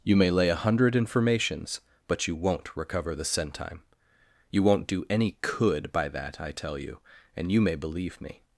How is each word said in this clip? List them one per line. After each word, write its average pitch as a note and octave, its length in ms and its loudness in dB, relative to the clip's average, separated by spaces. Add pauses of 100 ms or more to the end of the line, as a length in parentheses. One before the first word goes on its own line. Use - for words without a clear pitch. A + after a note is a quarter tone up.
You G2+ 120 4
may F#2 160 6
lay F2+ 180 4
a E2+ 60 2
hundred A#2 400 4
informations, A#2 840 0 (260)
but - 200 -2
you F2 80 -4
won't E2+ 400 -2
recover E2 400 -6
the D#2 80 -8
centime. - 580 -6 (680)
You G2 140 2
won't G2+ 240 4
do F#2+ 220 -4
any G#2+ 320 0
could D#2 500 0
by D2+ 180 0
that, C#2+ 320 -8
I D2 120 -8
tell D2+ 260 -8
you, C#2 200 -12 (360)
and F2 160 -4
you A2 100 4
may F2+ 140 2
believe D#2+ 460 -6
me. - 200 -14 (160)